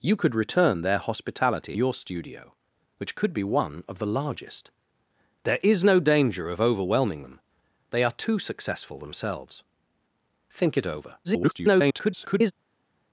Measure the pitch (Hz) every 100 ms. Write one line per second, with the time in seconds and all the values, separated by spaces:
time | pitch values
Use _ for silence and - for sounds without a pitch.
0 | 160 208 147 113 107 180 160 87 90 98
1 | - 107 - - 127 90 - 95 127 120
2 | - 87 104 - - _ _ _ _ _
3 | 202 - 208 139 98 131 92 76 - 92
4 | 104 117 147 - - - - _ _ _
5 | _ _ _ _ 117 117 202 202 196 185
6 | 147 151 131 92 82 87 117 104 90 117
7 | 120 76 65 64 _ _ _ _ _ 120
8 | 123 - - 214 - - - 90 - 71
9 | 73 - 110 82 67 - _ _ _ _
10 | _ _ _ _ _ - 175 135 90 78
11 | - - 175 214 - - - 190 143 -
12 | 214 180 - 196 226 _ _ _ _ _
13 | _